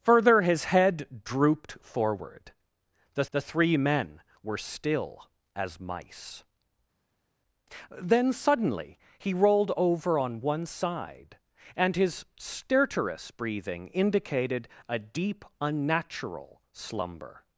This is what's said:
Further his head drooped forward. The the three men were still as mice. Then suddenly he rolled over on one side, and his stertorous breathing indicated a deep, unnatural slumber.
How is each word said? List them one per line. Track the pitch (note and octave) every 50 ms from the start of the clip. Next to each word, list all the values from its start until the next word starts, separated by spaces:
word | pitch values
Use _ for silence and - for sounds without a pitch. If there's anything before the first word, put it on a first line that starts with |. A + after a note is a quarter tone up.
Further | _ - A#3 A#3 G3+ A#3+ A#3 G#3+
his | F3+ F3 F3 D3+ -
head | - - F#3 F#3 G3 F3+ D#3 C#3+ _ B2+ G#2+ _
drooped | - A#2+ C3+ C#3+ D3 D#3 D3+ - - -
forward. | - _ - - B2+ A2 G#2+ G#2+ F#2 F2 C2 - - _ - _ _ _ _ _ _ _ _ _ _ _ _ _
The | C#3 C#3 -
the | - C#3+
three | - - - D#3+ E3 E3+ E3
men | C#3+ C3+ C#3+ D3+ C#3+ G#2+ D2+ D2 D2+ _ _ _ _
were | - G#2+ G#2+
still | G#2 - - - - - D3+ D#3 C3+ F#2+ C#2+ - - - _ _ _ _ _ _
as | G2 G2 F#2 E2+ -
mice. | F#2+ F2+ F2+ E2+ - _ - - - - - - _ _ _ _ _ _ _ _ _ _ _ _ _ _ _ _ _ _ _ _ _ _ _ _ _ _ - - - _
Then | - - F3+ F3 A3+ A#3+ B3 C4
suddenly | B3+ - - D4 C#4+ A#3+ A3 D3+ G#2 E2+ D2+ D2+ - _ _ _ _ _
he | - G3 F#3
rolled | F3+ G3 G#3 G#3 G#3 G#3 F#3 -
over | - F3+ F3 E3+ E3 - F#3 E3
on | D3 C3 B2 A#2 A2+
one | A#2 D3 D3 D#3+ E3+
side, | E3 - - - F3 F3 D3+ G2+ D#2+ C#2 B1+ - _ - _ _ _ _ _ - - -
and | - F3+ F#3 F3+
his | F3 G3 F3 - - - _ _ _
stertorous | - - - - - - C4 C4+ C#4 - - G3 A#2+ F#2+ D#2+ - - -
breathing | - - A#2 A2+ G#2+ G2+ F2+ G2 F2 E2+ F2+ F2
indicated | - F3+ F#3+ G#3 G3 G3 - - D3 C3 B2+ B2 B2+ B2 A#2 - - - - -
a | A#2+ A2+
deep, | G#2 G#2+ - D#3+ F3+ G#3 G#3 _ - - _ _
unnatural | C#3+ D3+ D3+ D3+ C#3+ D3 D#3+ E3+ E3 _ - - - G#2 F2 D2 C#2 - - _ _ _
slumber. | _ - - - A#2 G#2 F2+ F2 F2 D#2 - B1+ - - _ _ _